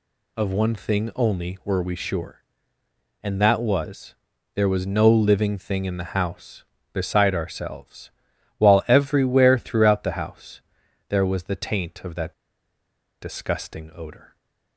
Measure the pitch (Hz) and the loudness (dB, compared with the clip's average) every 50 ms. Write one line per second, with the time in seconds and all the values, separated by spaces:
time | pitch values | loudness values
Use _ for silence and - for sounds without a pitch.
0 | _ _ _ _ _ _ _ 117 107 98 95 101 107 113 110 - - - 107 101 | _ _ _ _ _ _ _ -4 -4 -2 0 0 0 0 -2 -4 -4 -2 -2 -2
1 | 110 113 - - 123 110 98 87 85 90 92 - _ 101 98 92 87 92 90 - | -2 -4 -4 -2 -2 0 0 -2 -4 -6 -8 -8 _ -2 -2 -2 -2 -4 -6 -6
2 | - - - 90 82 76 71 _ _ _ _ _ _ _ _ _ _ _ _ _ | -6 -6 -6 -6 -6 -8 -16 _ _ _ _ _ _ _ _ _ _ _ _ _
3 | _ _ _ _ - 104 98 95 104 107 117 104 120 110 98 85 78 - 95 - | _ _ _ _ -8 -6 -2 2 2 2 2 2 0 0 0 -2 -2 -6 -10 -16
4 | - - _ _ _ _ _ _ _ _ _ 101 101 98 95 92 92 98 98 107 | -20 -20 _ _ _ _ _ _ _ _ _ -2 0 0 0 -2 -2 -2 0 4
5 | 110 113 113 110 107 101 104 98 107 101 104 95 - - 98 95 95 95 90 90 | 6 6 6 6 4 4 4 2 2 -2 -2 -6 -6 -6 -4 -4 -4 -4 -6 -6
6 | 87 - - 98 92 87 87 - - - - - _ _ _ _ _ _ _ 95 | -8 -4 -2 -2 -2 -2 -4 -10 -18 -20 -20 -20 _ _ _ _ _ _ _ -6
7 | 90 - - 104 101 101 90 85 80 80 - - 87 76 78 71 - _ - - | -6 0 2 2 2 2 0 -2 -6 -6 -10 -10 -10 -10 -10 -12 -16 _ -20 -20
8 | - - _ _ _ _ _ _ _ _ _ _ 107 104 98 95 - - 120 139 | -20 -20 _ _ _ _ _ _ _ _ _ _ 6 6 6 6 6 4 4 4
9 | 143 - - 143 131 127 123 131 131 127 131 120 - - - 113 110 107 104 - | 4 2 0 0 0 2 4 4 6 6 4 2 -2 -4 0 4 4 4 4 2
10 | - 92 - 87 80 - - - - - - - _ _ _ _ _ _ _ _ | -2 -6 -6 -4 -8 -8 -10 -18 -20 -20 -20 -20 _ _ _ _ _ _ _ _
11 | _ _ 104 98 98 92 95 92 - - 98 - - - 107 98 87 85 _ - | _ _ 0 0 0 0 0 -4 -4 -6 -8 -8 -4 -4 -4 -4 -4 -6 _ -12
12 | - 90 82 85 80 80 _ _ _ _ _ _ _ _ _ _ _ _ _ _ | -12 -10 -8 -8 -8 -8 _ _ _ _ _ _ _ _ _ _ _ _ _ _
13 | _ _ _ _ - 85 - - - - 87 - - - - 82 82 78 80 85 | _ _ _ _ -14 -12 -12 -10 -6 -6 -6 -6 -6 -12 -14 -14 -14 -14 -14 -12
14 | 82 78 - - - _ _ _ _ _ _ _ _ _ _ | -12 -12 -14 -18 -20 _ _ _ _ _ _ _ _ _ _